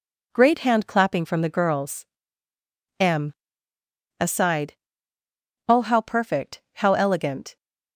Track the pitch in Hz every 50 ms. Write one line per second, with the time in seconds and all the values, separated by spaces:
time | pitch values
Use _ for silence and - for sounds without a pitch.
0 | _ _ _ _ _ _ _ - 247 294 339 - - 262 233 220 202 - - 202
1 | 190 190 - 175 165 - 175 165 165 160 - 180 175 170 151 139 139 - - -
2 | - _ _ _ _ _ _ _ _ _ _ _ _ _ _ _ _ _ _ _
3 | 196 180 165 151 147 147 - _ _ _ _ _ _ _ _ _ _ _ _ _
4 | _ _ _ _ - 175 - - 190 175 165 151 147 - _ _ _ _ _ _
5 | _ _ _ _ _ _ _ _ _ _ _ _ _ - 233 247 233 214 240 226
6 | - - - 233 233 - 160 139 135 _ - - _ _ _ - - 196 190 185
7 | 196 196 190 165 - 147 135 - - - - _ _ _ _ _ _ _ _